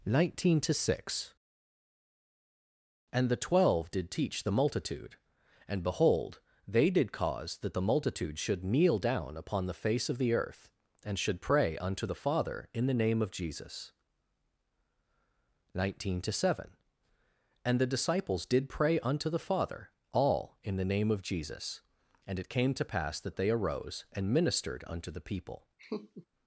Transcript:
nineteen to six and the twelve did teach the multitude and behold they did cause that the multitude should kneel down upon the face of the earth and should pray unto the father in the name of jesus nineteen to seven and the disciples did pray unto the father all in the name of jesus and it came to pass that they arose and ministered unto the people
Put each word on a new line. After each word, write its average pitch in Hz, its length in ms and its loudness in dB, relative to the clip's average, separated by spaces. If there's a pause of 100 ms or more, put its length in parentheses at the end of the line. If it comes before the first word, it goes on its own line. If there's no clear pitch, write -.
nineteen 156 560 4
to - 120 2
six - 640 -2 (1800)
and 127 160 2
the 120 60 4
twelve 113 560 2
did 90 180 -2
teach - 320 -4
the 101 100 -2
multitude 104 680 -2 (500)
and 95 160 -4
behold 90 580 2 (260)
they 117 220 4
did 170 220 2
cause 76 480 -4
that 95 160 -6
the 92 80 0
multitude 101 560 0
should 92 240 -2
kneel 127 340 4
down 92 400 -2
upon 92 300 -2
the 90 80 -4
face 113 340 -2
of 127 80 -2
the 123 160 2
earth - 380 -4 (340)
and 101 140 -2
should 92 200 -2
pray 127 380 2
unto 98 300 -2
the 98 100 -2
father 92 580 -2
in 117 120 0
the 135 80 2
name 113 280 4
of 101 80 0
jesus - 600 -8 (1800)
nineteen 92 480 0
to - 100 -2
seven - 460 -2 (880)
and 123 120 2
the 127 140 2
disciples 147 540 0
did 131 240 2
pray 156 300 2
unto 147 280 -2
the 165 180 -2
father - 440 -2 (220)
all 117 520 2
in 98 140 -2
the 92 80 0
name 104 260 2
of 98 100 0
jesus - 600 -6 (440)
and 95 140 -4
it 92 100 -6
came 127 260 2
to - 100 -4
pass 78 340 -2
that 92 160 -8
they 95 160 2
arose 92 600 -2
and 98 200 -2
ministered 131 540 0
unto 82 240 -6
the 78 120 -10
people - 440 -8 (800)